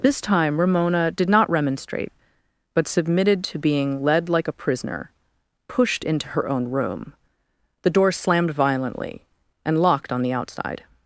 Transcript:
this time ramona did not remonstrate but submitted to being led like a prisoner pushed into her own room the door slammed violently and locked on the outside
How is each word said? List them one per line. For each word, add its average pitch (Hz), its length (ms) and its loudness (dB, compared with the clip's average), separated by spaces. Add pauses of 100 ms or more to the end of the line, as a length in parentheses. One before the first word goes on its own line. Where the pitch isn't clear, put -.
this 277 180 2
time 160 400 0
ramona 175 520 2
did 175 180 -2
not 214 200 4
remonstrate 143 600 -2 (640)
but 160 140 2
submitted 180 580 2
to - 140 -8
being 143 440 0
led 160 280 2
like 165 180 0
a 151 60 -4
prisoner - 580 -4 (560)
pushed - 380 0
into 156 240 -2
her - 180 -2
own 123 220 -2
room 120 440 -4 (680)
the - 80 0
door 190 220 4
slammed 170 400 0
violently 135 760 -2 (400)
and 160 160 2
locked 160 320 2
on 123 100 -2
the 127 100 -2
outside - 520 -6 (200)